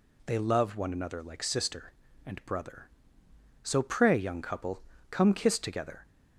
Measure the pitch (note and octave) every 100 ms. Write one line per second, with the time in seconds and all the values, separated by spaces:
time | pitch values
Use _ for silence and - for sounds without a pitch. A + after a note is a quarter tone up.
0 | _ _ - A2+ A2 A#2 A2+ G#2 F#2 F2+
1 | F2+ E2+ E2 D#2+ - B2 - E2 - _
2 | - - - F#2+ - F#2 E2+ - - _
3 | _ _ _ - - _ - C3+ C3 -
4 | A#3+ C#3 F#2+ F2 - F2+ F#2 F#2+ - -
5 | - - G3 F#3+ A3+ - - F#2 D2+ -
6 | - _ _